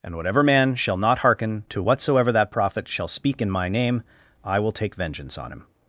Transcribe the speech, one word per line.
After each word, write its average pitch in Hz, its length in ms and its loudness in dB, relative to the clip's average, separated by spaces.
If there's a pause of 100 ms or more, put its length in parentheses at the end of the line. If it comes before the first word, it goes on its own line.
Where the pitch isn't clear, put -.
And 85 120 -12
whatever 92 280 0
man 135 320 4
shall 107 220 -2
not 110 220 2
hearken 110 500 0
to 98 140 -4
whatsoever 123 500 2
that 107 200 2
Prophet 101 360 -2
shall 85 200 -6
speak - 340 -2
in 101 80 0
My 92 180 -2
Name, 120 340 0 (420)
I 101 160 0
will 107 120 0
take - 240 -6
vengeance 73 420 -6
on 62 140 -12
him. 60 140 -18 (240)